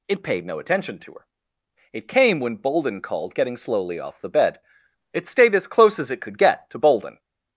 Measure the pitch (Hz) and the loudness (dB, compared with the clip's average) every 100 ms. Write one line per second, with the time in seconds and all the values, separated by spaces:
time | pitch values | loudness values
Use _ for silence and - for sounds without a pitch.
0 | - 196 - 95 85 78 - 190 196 92 | -6 -6 -4 -6 -6 -10 -4 -4 -4 -14
1 | - - _ _ _ _ _ _ _ 113 | -18 -20 _ _ _ _ _ _ _ -16
2 | - 254 254 165 120 107 135 160 135 98 | -2 2 2 2 -4 -4 -2 -2 -2 -6
3 | - 87 90 - 127 123 - 107 90 85 | -6 -6 -6 -4 -4 -4 -4 -4 -2 -8
4 | 69 - 95 123 95 - _ _ _ _ | -10 -12 -4 0 0 -2 _ _ _ _
5 | _ 175 - - 233 196 - - 220 - | _ -8 -2 4 4 4 0 4 4 4
6 | 131 127 113 101 190 - _ 120 151 117 | -6 -6 -10 2 2 2 _ 2 2 2
7 | 69 - _ _ _ | -2 -16 _ _ _